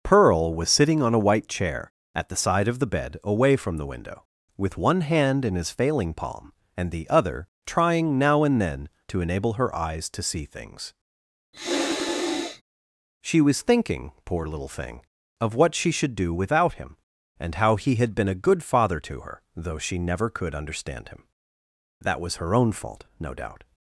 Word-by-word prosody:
Pearl 80 - +6
was 85 +1 -3
sitting 155 +1 +6
on 115 -3 +2
a 110 -3 +3
white 105 +1 +3
chair - - -4 0.2
at - - -4
the - - -9
side 95 +4 +2
of 120 +1 -1
the - - 0
bed - - -5
away 125 +7 +4
from 95 -10 -5
the 75 - -7
window, 60 -3 -13 0.3
with 95 -1 -4
one 170 +4 +3
hand 140 -5 +2
in 100 -5 -1
his 85 -1 -3
failing 120 - -1
palm, - - -10 0.2
and 90 -1 -4
the 80 -1 -9
other - - +2 0.2
trying 165 -4 +2
now 145 +2 +5
and 140 -5 +3
then 70 -7 -4 0.2
to 90 - -4
enable 95 +7 -1
her 125 +2 -1
eyes 80 -1 -5
to - - -9
see 75 - -3
things. - - -13 2.3
She 165 - +3
was 145 -3 +4
thinking, 240 -2 +1
poor 85 -3 -4
little 75 -3 -9
thing, - - -11 0.4
of 115 -1 -1
what 165 +7 +5
she 170 - +1
should 150 -6 -1
do 90 -3 -2
without 95 +2 +2
him, - - -16 0.4
and 85 -2 -8
how 110 0 +4
he 125 +6 0
had 120 -2 +1
been 105 -1 0
a 95 - 0
good 175 - +2
father 110 - +2
to - - -11
her, - - -15
though 85 -2 -8
she 90 +4 -4
never 90 +6 -2
could 90 -8 -7
understand 75 +2 -9
him. - - -21 0.8
That - - -2
was 85 0 -4
her 85 +5 -3
own 120 -2 +4
fault, - - -12
no - - -8
doubt. - - -12
105 Hz, 185 wpm, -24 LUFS, 85-140 Hz, 2.3 s, Pearl